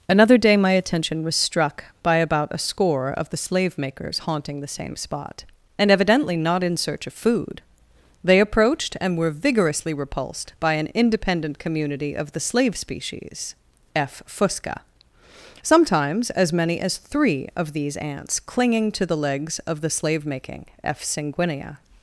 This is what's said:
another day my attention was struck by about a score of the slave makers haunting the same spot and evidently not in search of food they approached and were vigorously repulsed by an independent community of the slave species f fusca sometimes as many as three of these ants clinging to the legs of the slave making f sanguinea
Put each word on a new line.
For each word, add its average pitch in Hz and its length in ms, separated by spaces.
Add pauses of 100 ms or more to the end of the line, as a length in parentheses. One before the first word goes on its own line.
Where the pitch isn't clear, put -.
another 220 300
day 208 200
my 190 140
attention 165 520
was 160 120
struck - 500 (180)
by 165 140
about 156 340
a - 60
score 143 540
of - 180
the 165 80
slave 185 400
makers - 420
haunting 147 420
the 143 60
same - 280
spot - 500 (320)
and 202 140
evidently 202 440
not 170 280
in 175 120
search - 300
of - 80
food - 480 (640)
they 185 160
approached 214 600
and 180 160
were 165 140
vigorously 165 640
repulsed 139 680
by 160 140
an 156 220
independent 190 640
community 147 560
of 147 160
the 165 80
slave 240 360
species - 760 (420)
f 143 300
fusca - 560 (800)
sometimes 202 680
as 170 220
many 170 260
as 180 200
three 226 580
of 151 160
these 143 240
ants - 420
clinging 226 540
to 196 120
the 165 120
legs 147 500
of 156 140
the 156 100
slave 156 340
making - 420 (180)
f - 180
sanguinea 147 760 (240)